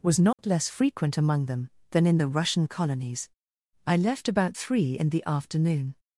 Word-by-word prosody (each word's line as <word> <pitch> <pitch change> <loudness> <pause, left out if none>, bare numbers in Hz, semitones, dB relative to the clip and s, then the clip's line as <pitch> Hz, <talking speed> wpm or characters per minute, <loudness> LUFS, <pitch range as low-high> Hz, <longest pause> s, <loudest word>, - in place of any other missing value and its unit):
was 175 0 +3
not 220 +6 +4
less 180 -6 +1
frequent 250 - -1
among 150 -2 +2
them 125 0 -6 0.2
than 170 0 +4
in 170 -1 +5
the 155 -3 +2
Russian 160 +3 +1
colonies. 130 -7 -4 0.6
I 175 - +3
left 240 +8 0
about 195 -5 +1
three 175 - -1
in 155 +2 0
the 165 +1 -2
afternoon. 150 -2 -1
160 Hz, 175 wpm, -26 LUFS, 140-180 Hz, 0.6 s, in